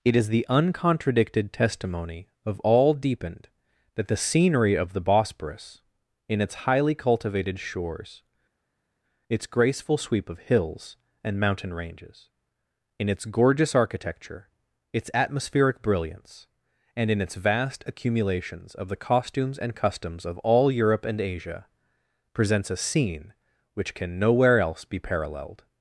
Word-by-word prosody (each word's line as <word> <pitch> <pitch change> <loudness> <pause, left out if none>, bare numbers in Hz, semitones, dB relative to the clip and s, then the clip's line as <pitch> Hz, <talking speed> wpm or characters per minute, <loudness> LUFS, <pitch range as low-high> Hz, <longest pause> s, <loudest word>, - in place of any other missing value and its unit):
It 120 -1 +4
is 115 -3 +4
the 115 +1 +1
uncontradicted 135 - +2
testimony 90 -5 -3 0.2
of 105 -2 -5
all 125 +8 +6
deepened 125 -11 -5 0.4
that - - -4
the - - 0
scenery 150 - +4
of 90 -1 -1
the 95 - -3
Bosporus, 100 +4 -1 0.4
in 105 -1 -1
its 105 - -5
highly 140 +4 +3
cultivated 105 -8 -1
shores, 85 -3 -8 1.1
its 115 -2 -2
graceful 135 +5 +1
sweep 110 - -3
of 85 - -12
hills 100 -10 -1 0.3
and 100 -2 -4
mountain 100 -3 -1
ranges, 85 0 -13 0.7
in 105 - -3
its 100 0 -2
gorgeous 135 +8 +3
architecture, 120 -3 -2 0.4
its - - -4
atmospheric 135 -2 +1
brilliance 85 -7 -4 0.5
and 115 -2 0
in 105 -2 +1
its 95 - -5
vast 110 +8 0
accumulations 105 -7 -3
of 100 -1 -10
the 100 - -5
costumes 130 +2 -1
and 120 -2 -5
customs 90 -6 -4
of 85 0 -7
all 120 +5 +5
Europe 110 -4 +2
and 110 -1 -3
Asia, 90 -3 -7 0.7
presents 105 -3 +1
a 90 - -3
scene 90 - -2 0.4
which - - -5
can 90 0 -7
nowhere 120 +4 +6
else 80 -6 -2
be - - -7
paralleled. - - -7
110 Hz, 135 wpm, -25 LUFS, 95-125 Hz, 1.1 s, all